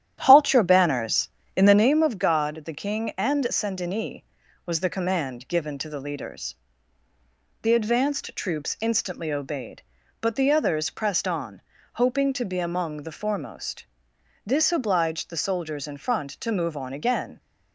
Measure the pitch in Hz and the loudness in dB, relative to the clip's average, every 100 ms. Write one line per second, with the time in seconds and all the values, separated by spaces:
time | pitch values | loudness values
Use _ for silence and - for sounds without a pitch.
0 | _ _ - 285 - 254 180 185 170 127 | _ _ 8 8 10 2 6 6 6 2
1 | 113 - - _ _ - 196 202 233 302 | 0 -4 -6 _ _ 4 6 8 6 4
2 | 311 196 185 160 151 156 151 156 202 214 | 2 2 2 2 0 -4 -10 -8 -6 -4
3 | 226 - 214 285 262 - 208 185 175 202 | -6 -2 0 0 0 -2 -4 -4 -2 -2
4 | 165 - _ _ _ _ - 160 175 190 | -4 -8 _ _ _ _ -6 -2 -2 -2
5 | 180 190 147 175 - 175 151 143 156 147 | -2 0 -2 -8 -2 -2 -2 -8 -8 -8
6 | 143 143 110 62 - - _ _ _ _ | -6 -8 -8 -10 -12 -14 _ _ _ _
7 | _ _ _ _ _ _ 226 233 214 240 | _ _ _ _ _ _ 2 2 2 2
8 | 277 285 - - - 156 143 - 226 226 | 2 -2 -8 -8 -4 -4 -6 -4 -2 -2
9 | - - 160 147 139 143 113 - _ _ | -4 -6 -4 -4 -4 -8 -8 -14 _ _
10 | _ _ 226 226 269 302 233 156 - - | _ _ -2 2 2 4 2 0 -4 -2
11 | 214 185 190 165 117 101 _ _ _ - | -2 -2 -2 -4 -6 -12 _ _ _ 0
12 | 247 269 277 262 208 180 170 175 165 151 | 0 2 0 0 -2 -2 -2 -2 -2 -6
13 | 147 - 214 202 123 71 - - - _ | -10 -6 -4 -4 -6 -10 -12 -12 -20 _
14 | _ _ _ _ - 285 - 339 220 180 | _ _ _ _ -2 0 0 0 2 2
15 | 165 160 - 160 - 185 160 147 143 143 | 2 -4 -8 -6 -4 -4 -4 -6 -8 -8
16 | - 220 139 - 226 202 170 147 131 139 | -2 -2 -4 -8 -4 -2 -2 -4 -8 -4
17 | 226 220 117 - _ _ _ | -2 -2 -4 -14 _ _ _